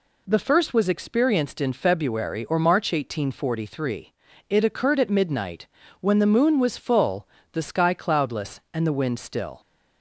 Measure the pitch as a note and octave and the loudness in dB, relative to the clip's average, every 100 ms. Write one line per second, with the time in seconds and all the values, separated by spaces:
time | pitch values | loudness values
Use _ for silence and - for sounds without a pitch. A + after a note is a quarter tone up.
0 | _ _ - G3+ - D#4 - A#3 F#3 E3+ | _ _ -2 -2 2 2 2 0 0 -2
1 | - A#3 B3+ G3 C#3+ - C3+ B2+ F3+ F3 | -2 0 2 2 -2 -2 -4 0 0 2
2 | C#3 A2 F2+ G2 A#2 D#3+ E3 G3 - E3 | 0 -2 -4 -6 -2 0 4 2 0 -4
3 | C#3 - C#3 - C3+ A2+ G#2 - D3+ F#2 | -4 -4 -4 -2 -4 -4 -6 -6 -6 -6
4 | - _ _ - _ G#3 G#3+ - C4 D4 | -10 _ _ -20 _ 0 0 0 0 0
5 | G#3 G3+ F#3 C3+ F#2+ E2+ - _ - _ | 2 0 0 -2 -4 -10 -18 _ -20 _
6 | F#3+ G#3 G#3 G#3+ D#4 D4+ B3 - - A#3 | 0 2 4 4 4 2 0 -2 0 2
7 | B2 F#2+ - _ _ E3 D#3 - F3 F3+ | 2 -2 -10 _ _ -8 -4 0 0 0
8 | - D3+ C3 A2+ G2+ - _ D#3+ E3 C#3 | 0 0 0 -4 -8 -14 _ -2 -2 0
9 | C3 A#2+ - A#2+ F2 C2 _ _ _ _ | -2 -4 -6 -6 -6 -10 _ _ _ _